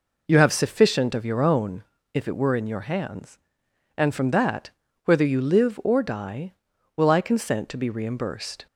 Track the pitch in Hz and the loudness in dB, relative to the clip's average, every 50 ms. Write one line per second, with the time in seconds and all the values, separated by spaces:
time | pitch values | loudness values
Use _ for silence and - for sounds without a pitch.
0 | _ _ _ _ _ - 160 151 156 139 - - 151 - - - 220 208 - - | _ _ _ _ _ 4 6 6 6 6 4 -2 -4 -4 4 4 4 4 4 0
1 | 127 123 - 117 110 113 113 113 139 170 165 123 107 101 92 - - _ _ _ | -2 -2 -2 -4 -4 -4 -2 0 2 2 2 2 0 -4 -8 -10 -14 _ _ _
2 | _ _ _ 143 - 117 82 110 135 135 127 120 110 110 110 98 101 113 160 196 | _ _ _ -4 -4 -4 -4 -2 0 0 0 0 -2 -4 -6 -6 -6 -6 -6 -6
3 | 156 - 107 98 - - - _ _ _ _ _ _ _ _ _ _ _ _ - | -6 -8 -10 -12 -14 -16 -20 _ _ _ _ _ _ _ _ _ _ _ _ 0
4 | 156 147 - - 135 127 127 196 254 175 110 - _ - _ _ _ _ _ _ | 0 0 0 0 -2 0 2 0 0 0 -4 -6 _ -16 _ _ _ _ _ _
5 | _ - 170 151 156 143 135 131 127 143 170 214 240 240 214 - - - 233 269 | _ 2 2 4 4 0 0 0 0 2 2 2 2 2 -2 -6 -2 -2 0 0
6 | 233 - 113 104 101 95 104 127 165 185 _ _ _ _ _ _ _ _ _ - | -2 -4 -6 -6 -8 -8 -8 -10 -12 -12 _ _ _ _ _ _ _ _ _ 2
7 | 156 156 156 175 180 - 233 214 - - 120 107 104 - - 127 127 120 110 113 | 4 4 4 2 2 0 -2 -2 0 -4 -4 -4 -4 -8 -6 -6 -4 -4 -4 -4
8 | 110 113 123 120 123 98 - 110 - - - - - _ _ | -6 -6 -4 -6 -6 -8 -8 -8 -12 -12 -14 -16 -20 _ _